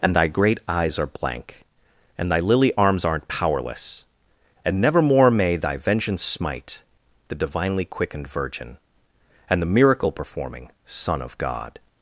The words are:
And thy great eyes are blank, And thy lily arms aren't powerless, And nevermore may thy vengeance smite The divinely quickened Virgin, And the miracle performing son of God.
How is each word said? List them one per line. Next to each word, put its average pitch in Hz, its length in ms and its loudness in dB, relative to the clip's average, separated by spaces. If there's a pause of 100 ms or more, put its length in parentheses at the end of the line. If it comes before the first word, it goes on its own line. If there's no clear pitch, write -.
And 92 140 2
thy 82 120 4
great 101 400 0
eyes 85 300 -2
are 76 100 -2
blank, - 580 -10 (520)
And 87 140 -2
thy 82 80 4
lily 120 380 4
arms 98 260 4
aren't 80 240 -2
powerless, 67 760 -4 (600)
And 95 160 0
nevermore 139 500 6
may 92 260 2
thy 76 200 -4
vengeance 98 460 -2
smite - 600 -6 (460)
The - 60 -6
divinely 87 500 -2
quickened 76 440 -6
Virgin, 65 480 -8 (760)
And 90 100 2
the 87 60 0
miracle 120 460 4
performing 65 580 -10 (140)
son - 380 -2
of - 160 -12
God. 58 420 -8 (220)